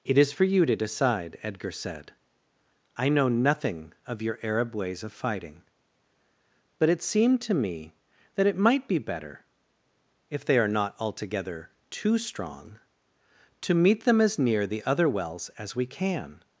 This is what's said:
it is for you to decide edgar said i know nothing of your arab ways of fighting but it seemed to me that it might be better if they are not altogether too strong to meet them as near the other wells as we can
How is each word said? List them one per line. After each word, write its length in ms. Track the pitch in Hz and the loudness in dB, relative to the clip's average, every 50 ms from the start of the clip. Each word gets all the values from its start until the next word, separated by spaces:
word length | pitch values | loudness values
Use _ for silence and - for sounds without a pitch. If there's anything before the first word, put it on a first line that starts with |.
| _ | _
it 140 | - 131 | 4 6
is 140 | 135 147 139 | 6 6 4
for 140 | - - 190 | 4 0 2
you 200 | 190 196 190 170 | 4 6 4 4
to 100 | 127 117 | 4 4
decide 640 | 95 110 104 - - 139 127 113 98 85 85 - - - | 0 0 -4 0 0 2 2 2 0 -4 -8 -12 -8 -10
edgar 280 | 110 98 95 - 95 | -10 -8 -6 -10 -10
said 420 | - - - 98 82 76 73 - - _ _ _ _ _ _ _ _ _ _ _ _ _ _ _ _ | -8 -8 -8 -8 -8 -10 -14 -18 -20 _ _ _ _ _ _ _ _ _ _ _ _ _ _ _ _
i 100 | - 127 | -2 0
know 220 | 139 147 147 135 127 | 2 2 2 2 2
nothing 640 | 120 117 127 139 151 - - 117 87 80 80 80 _ _ _ | 2 2 2 2 2 0 -2 -4 -4 -6 -12 -16 _ _ _
of 140 | - 120 107 | -10 -8 -6
your 180 | 110 110 113 - | -4 -6 -6 -4
arab 340 | - 110 110 113 120 117 113 | -4 -2 -2 -2 -2 -2 -4
ways 280 | 107 95 92 92 - 107 | -6 -6 -6 -6 -8 -10
of 100 | 107 - | -12 -10
fighting 480 | - - 123 107 95 87 78 76 90 _ _ _ _ _ _ _ _ _ _ _ _ _ _ _ _ _ _ _ _ _ _ _ _ | -6 -4 -4 -4 -4 -8 -12 -18 -20 _ _ _ _ _ _ _ _ _ _ _ _ _ _ _ _ _ _ _ _ _ _ _ _
but 100 | 160 156 | 2 2
it 140 | 175 165 - | 2 0 -4
seemed 360 | - - 214 226 247 262 240 | -2 2 2 4 4 2 2
to 120 | - - 208 | 0 0 0
me 400 | 147 113 95 85 80 78 82 _ _ _ _ _ _ _ _ _ | 0 0 -2 -4 -8 -10 -14 _ _ _ _ _ _ _ _ _
that 140 | - 196 | 0 2
it 100 | 202 180 | 2 2
might 300 | 175 202 226 262 277 - | 4 2 2 2 2 0
be 100 | - 190 | -2 -2
better 480 | 147 113 - 90 80 80 73 71 - _ _ _ _ _ _ _ _ _ _ _ _ _ _ _ _ _ _ | -2 -2 -4 -8 -8 -8 -12 -16 -18 _ _ _ _ _ _ _ _ _ _ _ _ _ _ _ _ _ _
if 120 | 147 139 - | -10 -6 0
they 140 | - 139 | 2 2
are 100 | 123 110 | 4 4
not 280 | 104 104 107 104 101 - | 2 2 0 -2 -2 -4
altogether 720 | - 113 107 95 - 110 95 104 98 87 90 85 80 82 _ _ _ _ _ | -6 -6 -6 -4 -6 -6 -4 -4 -6 -4 -6 -10 -10 -12 _ _ _ _ _
too 260 | - - - 208 226 | -14 -4 0 0 0
strong 600 | 226 226 - - - 92 78 71 69 76 - 107 - _ _ _ _ _ _ _ _ _ _ _ _ _ _ _ _ | 0 -2 -6 -8 -8 -8 -8 -10 -14 -16 -20 -20 -20 _ _ _ _ _ _ _ _ _ _ _ _ _ _ _ _
to 140 | - - 175 | -2 0 2
meet 300 | 170 170 190 220 226 - | 4 6 4 4 4 2
them 160 | 247 226 220 | 2 4 4
as 180 | 220 214 - - | 4 2 2 2
near 260 | 135 120 110 104 101 | 2 2 2 2 0
the 180 | 98 104 107 - | -2 -4 -4 -2
other 220 | 131 143 147 175 | -2 0 2 2
wells 420 | 151 110 98 87 82 82 87 - - | 2 2 0 -4 -4 -8 -10 -12 -14
as 260 | - - 107 98 - | -12 -12 -12 -6 -4
we 100 | 123 127 | -4 -4
can 560 | 127 - - 185 196 185 135 85 71 78 87 _ _ _ _ | -4 -4 -6 -4 -4 -4 -4 -6 -10 -16 -20 _ _ _ _